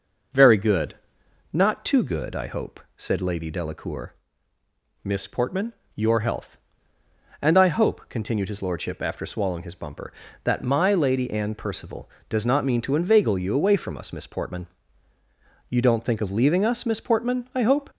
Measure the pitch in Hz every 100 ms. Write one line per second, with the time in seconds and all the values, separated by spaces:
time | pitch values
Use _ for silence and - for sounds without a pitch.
0 | _ _ _ 131 135 107 107 92 73 -
1 | _ _ _ _ _ - 202 - - 269
2 | 139 80 58 73 58 - 65 - - -
3 | - 95 90 87 80 87 80 78 - 71
4 | 60 _ _ _ _ _ _ _ _ _
5 | 101 98 - - 123 185 226 _ _ -
6 | 110 113 104 76 - - _ _ _ _
7 | _ _ _ - 147 175 185 156 180 -
8 | - 120 104 107 95 82 92 87 - 80
9 | 85 - - - 98 85 82 82 76 73
10 | - - - - - 104 123 143 185 196
11 | 139 131 127 104 104 107 101 95 90 -
12 | - - _ 110 113 139 139 120 113 147
13 | 180 220 135 95 92 127 190 202 - 71
14 | - 80 - - - 90 87 _ _ _
15 | _ _ _ _ _ _ _ 123 120 113
16 | 120 110 98 101 139 180 214 240 226 220
17 | - 220 240 247 240 262 226 285 285